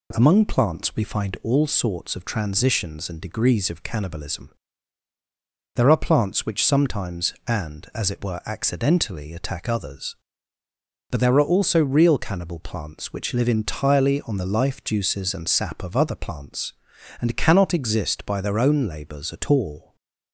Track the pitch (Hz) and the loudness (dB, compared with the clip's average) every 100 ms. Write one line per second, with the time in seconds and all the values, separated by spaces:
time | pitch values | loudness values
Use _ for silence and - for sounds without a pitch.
0 | _ - 127 202 214 - 104 82 - - | _ 4 6 6 4 2 0 -2 -6 -4
1 | 104 110 98 - - 131 151 - 117 90 | -2 -2 -2 -4 0 0 2 0 0 -2
2 | - - - 117 104 92 127 - 85 78 | -6 -10 -6 -4 -2 0 2 0 -4 -8
3 | - 82 85 110 123 113 - 87 - 110 | -8 -8 -8 2 4 4 0 -6 -4 -4
4 | 98 80 71 - 73 _ _ _ _ _ | -2 -6 -8 -10 -12 _ _ _ _ _
5 | _ _ _ _ _ _ _ - 123 156 | _ _ _ _ _ _ _ 2 6 6
6 | - 147 98 - - 101 - 139 139 104 | 6 4 4 -2 -4 -2 2 2 2 -2
7 | 90 87 87 - - 113 80 76 - 107 | -4 -4 -6 -6 -2 -2 -2 -10 -10 -4
8 | 101 - 98 87 - 107 - 85 120 175 | -4 -4 -6 -6 -8 -6 -6 0 2 2
9 | - 82 73 85 - 87 - 117 73 69 | 2 -6 -10 -8 -6 -4 -2 -4 -4 -10
10 | - - _ _ _ _ _ _ _ _ | -12 -12 _ _ _ _ _ _ _ _
11 | _ 110 123 135 147 180 196 165 143 139 | _ 0 4 4 4 2 4 2 4 6
12 | 170 143 - 95 85 85 - 85 76 76 | 6 4 0 -4 -6 -8 -6 -8 -10 -12
13 | - - - 123 120 110 107 - 139 143 | -10 -8 -4 0 2 2 0 0 2 4
14 | 135 139 - 101 92 107 135 - - 107 | 4 0 -2 -4 0 0 0 -2 -2 -2
15 | 95 101 92 85 80 - 90 - 92 107 | 0 -4 -4 -6 -4 -2 -4 -6 -4 0
16 | 151 120 - 76 69 - - _ _ - | 0 -2 -6 -6 -10 -10 -10 _ _ -20
17 | - - 120 - - 180 190 165 120 107 | -20 -4 -4 2 4 6 4 0 0 -2
18 | - - - 101 101 104 135 151 110 78 | -2 -6 -4 -4 -2 2 2 2 0 -6
19 | 76 73 - - - 143 87 73 - _ | -10 -10 -10 -8 2 2 2 -8 -18 _
20 | _ _ _ | _ _ _